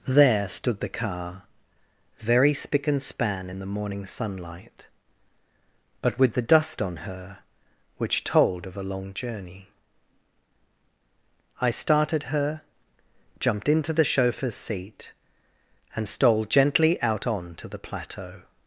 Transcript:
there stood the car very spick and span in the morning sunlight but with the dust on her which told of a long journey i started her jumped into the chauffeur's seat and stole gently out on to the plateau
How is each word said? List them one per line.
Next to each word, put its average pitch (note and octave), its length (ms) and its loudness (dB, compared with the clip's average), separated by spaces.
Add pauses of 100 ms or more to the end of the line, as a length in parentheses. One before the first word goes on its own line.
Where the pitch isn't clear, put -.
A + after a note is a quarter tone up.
there B2+ 420 6
stood - 300 0
the G#2+ 100 -4
car F2+ 540 -6 (720)
very B2 380 4
spick - 320 0
and C#3+ 140 2
span F#2+ 500 -2
in F#2+ 100 -6
the F#2+ 60 -6
morning G2+ 400 -4
sunlight F#2 800 -8 (1120)
but - 180 0
with B2+ 160 4
the B2 80 0
dust D#3 400 2
on F2+ 160 -2
her F#2 420 -10 (580)
which - 260 -2
told G2 420 2
of F#2+ 120 -8
a G2 40 -6
long F#2+ 300 -4
journey F#2+ 600 -10 (1900)
i B2 100 2
started D3+ 540 0
her D3 380 -2 (760)
jumped G#2 280 0
into D#3 240 2
the D3+ 140 4
chauffeur's B2 500 0
seat - 560 -6 (800)
and A2 140 -2
stole A2 400 2
gently D3 560 2
out A2+ 240 0
on F2+ 300 -2
to - 120 -12
the G2 120 -10
plateau F#2 600 -10 (240)